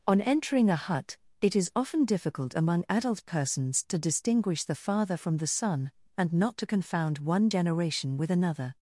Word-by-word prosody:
On 200 Hz, -1 st, +6 dB
entering 265 Hz, 0 st, +3 dB
a 185 Hz, -, +4 dB
hut, 145 Hz, -3 st, -4 dB, 0.2 s
it 205 Hz, -2 st, +3 dB
is 190 Hz, -4 st, +2 dB
often 270 Hz, +5 st, +2 dB
difficult 155 Hz, -, -3 dB
among 170 Hz, +2 st, +1 dB
adult 230 Hz, -1 st, 0 dB
persons 135 Hz, -4 st, 0 dB
to 185 Hz, -, -3 dB
distinguish 180 Hz, -, +1 dB
the 160 Hz, -, -4 dB
father 200 Hz, +4 st, -1 dB
from 165 Hz, -1 st, -2 dB
the 155 Hz, 0 st, -4 dB
son, 150 Hz, -, 0 dB, 0.3 s
and 180 Hz, -3 st, 0 dB
not 210 Hz, +7 st, +2 dB
to 220 Hz, -, -5 dB
confound 170 Hz, -7 st, -1 dB
one 180 Hz, +9 st, +2 dB
generation 170 Hz, -7 st, 0 dB
with 160 Hz, +4 st, -2 dB
another. 160 Hz, -8 st, -1 dB
175 Hz, 175 wpm, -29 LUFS, 155-210 Hz, 0.3 s, On